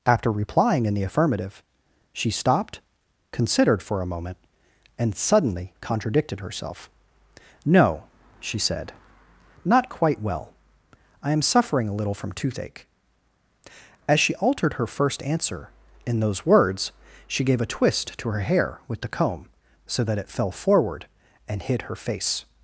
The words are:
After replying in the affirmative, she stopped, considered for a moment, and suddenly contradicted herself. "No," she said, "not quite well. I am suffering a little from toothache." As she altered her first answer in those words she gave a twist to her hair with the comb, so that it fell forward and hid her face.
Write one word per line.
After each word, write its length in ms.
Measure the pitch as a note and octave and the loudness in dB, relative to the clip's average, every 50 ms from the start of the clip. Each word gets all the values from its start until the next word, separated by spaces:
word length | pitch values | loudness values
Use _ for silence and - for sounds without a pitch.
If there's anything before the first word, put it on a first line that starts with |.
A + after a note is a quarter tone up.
| _ | _
After 260 | A#2+ A#2+ - - B2 | 4 4 4 4 0
replying 560 | G#2 G#2 G#2 - - D#3 G#3 B3 G3 C3+ A2+ | 0 0 -2 0 2 2 4 4 2 2 2
in 80 | G#2+ G2+ | 2 0
the 80 | G#2 F#2+ | 0 -2
affirmative, 580 | F#2 - D3+ E3 D#3+ A2+ F#2+ F#2+ F#2+ - - _ _ _ _ _ _ _ _ _ _ | 0 2 2 2 2 2 -2 -4 -8 -10 -16 _ _ _ _ _ _ _ _ _ _
she 200 | _ - - A#2 | _ -4 -4 -2
stopped, 500 | - - - C3 C3 F3 - - - - _ _ _ _ _ _ _ _ _ _ | -2 0 2 2 2 2 0 -6 -14 -20 _ _ _ _ _ _ _ _ _ _
considered 520 | - - A#2+ - - - C4+ E3+ A2+ F#2+ - | -2 -2 0 0 2 4 4 4 4 2 0
for 180 | - G#2+ F#2+ | -4 -4 -2
a 100 | F#2 F2+ | -2 -4
moment, 260 | F2 E2+ F2 F2 F#2 _ _ _ _ _ _ _ _ _ _ _ _ | -4 -6 -6 -8 -10 _ _ _ _ _ _ _ _ _ _ _ _
and 180 | - A#2+ A2+ G2 | -2 -2 -2 -2
suddenly 580 | - - - G#3 G#3+ F3 A#2 F2+ F2 F2+ F#2 _ _ | -2 0 4 4 4 4 2 -2 -2 -6 -10 _ _
contradicted 600 | - - A#2 G#2+ - A2 G#2+ D3+ - - A2 F#2+ | -4 -4 -4 -2 -2 0 0 0 0 0 -8 -8
herself. 500 | G2 F2+ - - - D2+ D2+ - - - _ _ _ _ _ _ _ _ _ - - - _ _ _ | -8 -10 -10 -8 -10 -10 -10 -12 -18 -20 _ _ _ _ _ _ _ _ _ -20 -20 -20 _ _ _
"No," 420 | D3 E3+ F#3+ C#3 F#2+ D#2 D#2 - _ _ _ _ _ _ - | 6 6 8 6 6 2 -4 -12 _ _ _ _ _ _ -14
she 180 | - - - | -12 -8 -6
said, 360 | G#2 - - F2 F2 - - - - _ _ _ _ _ _ _ _ _ _ _ - _ | -4 -2 -2 -4 -4 -8 -12 -16 -20 _ _ _ _ _ _ _ _ _ _ _ -8 _
"not 260 | F3 A3+ C4 A#3+ - | 2 2 2 2 0
quite 300 | - - E3+ D#3 C#3 - | -2 0 0 0 0 0
well. 340 | G#2+ G#2 F2 D2 - - _ _ _ _ _ _ _ _ - _ _ _ _ _ | -2 -4 -4 -4 -8 -12 _ _ _ _ _ _ _ _ -20 _ _ _ _ _
I 100 | - C#3+ | -4 -2
am 120 | D3+ D3+ C#3+ | 0 0 0
suffering 440 | - - A#3+ A#3 - D3+ C3 A2+ | 4 4 2 4 4 0 0 0
a 60 | G#2 G2+ | -2 -4
little 220 | G#2 G#2+ G2+ G2+ | -2 -2 -4 -4
from 160 | - - - | -4 -6 -10
toothache." 560 | - - - C3+ - - F#2 - _ - - _ _ _ _ _ _ _ _ _ _ _ _ _ _ _ _ - - - - - _ _ _ | -6 -4 -6 -4 -4 -6 -12 -12 _ -20 -20 _ _ _ _ _ _ _ _ _ _ _ _ _ _ _ _ -20 -20 -20 -20 -20 _ _ _
As 120 | - D3 D#3 | 2 2 2
she 140 | - - - | 2 0 -2
altered 380 | - F#3+ B3 C#4+ - - D3+ - | 0 0 0 0 2 -2 -2 0
her 140 | - A#2+ | -2 -4
first 340 | - - - C#3+ C#3 - - | -4 0 0 0 0 0 -4
answer 480 | - C#3 D#3 D#3+ - - G2+ D#2 - - _ _ _ _ _ - - | -4 -4 -4 -4 -4 -6 -8 -10 -12 -16 _ _ _ _ _ -10 -6
in 140 | B2 A#2 A2+ | -2 0 0
those 260 | A2 G#2+ G2 - - | 0 0 -2 -2 2
words 460 | D#3+ G3+ G3+ A2+ F#2 F#2+ F#2+ - - _ _ - - - - - | 6 6 6 6 4 0 -4 -8 -10 _ _ -20 -20 -20 -20 -14
she 160 | - - - C3+ | -8 -4 -2 2
gave 160 | C3 C3 A#2 | 2 2 2
a 120 | A#2+ - | 0 -4
twist 460 | - - C4 F#3+ - - - - - - | 0 2 2 2 2 0 -8 -8 -12 -8
to 100 | - A#2 | -6 -4
her 100 | G#2 G#2 | -4 -2
hair 400 | F#2+ G#2+ F3+ F3 G2 C2 - - _ | -2 0 2 2 0 0 -4 -12 _
with 140 | - A2+ - | -10 -8 -8
the 60 | - | -8
comb, 400 | - - - E3+ A#2+ F2+ F#2 F#2+ - _ _ _ _ _ _ _ | -10 -2 -2 -2 -2 -2 -6 -12 -18 _ _ _ _ _ _ _
so 160 | - - - A#2+ | -6 -4 -2 0
that 140 | G#2+ G#2+ | 0 -2
it 140 | G2+ F#2+ - | -2 -4 -6
fell 200 | - - A2+ F#2+ | -4 -4 -4 -4
forward 560 | - - - F#3+ G3+ F3+ B2 F#2+ D2+ - - _ _ _ _ _ _ _ _ | -4 -4 2 4 4 4 4 2 -4 -8 -14 _ _ _ _ _ _ _ _
and 160 | - A#2+ G2 | -8 -8 -6
hid 200 | - - B2+ A2+ | -4 -4 -4 -4
her 140 | - - A2+ | -4 -8 -12
face. 500 | - - - G#2+ - - - - - - _ _ _ | -8 -6 -6 -6 -4 -4 -6 -6 -6 -8 _ _ _